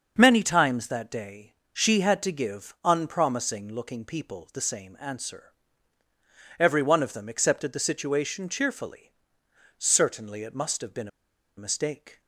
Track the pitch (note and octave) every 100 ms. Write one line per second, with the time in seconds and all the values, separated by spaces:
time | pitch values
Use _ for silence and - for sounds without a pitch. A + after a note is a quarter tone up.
0 | _ - B3+ A#3 - F3 C#3+ B2 - A#2+
1 | A2 A#2+ G2+ G#2 G#2 _ _ - - G#3+
2 | F#3 G3 G3 D3 A2+ G2+ - - F3 E3+
3 | D#3+ - D3 B2 - G#2 G#2 A2+ - A#2+
4 | A2 D#3+ - F#2 D#2+ C3+ - A2 F#2+ F#2+
5 | C#3 B2+ - - _ _ _ _ _ _
6 | _ _ _ _ - - E3+ D3+ C#3 E3
7 | C3 A2 G#2 A#2 - C#3 D3 D3 - D3+
8 | C#3+ C#3+ D3 - F#3 - C#4 - A#2 -
9 | _ _ _ _ _ _ _ _ - -
10 | D3 - G#2+ G#2 A2 C3 D3+ - A2+ B2
11 | G#2 _ _ _ _ - G2+ - D3+ C#3
12 | - -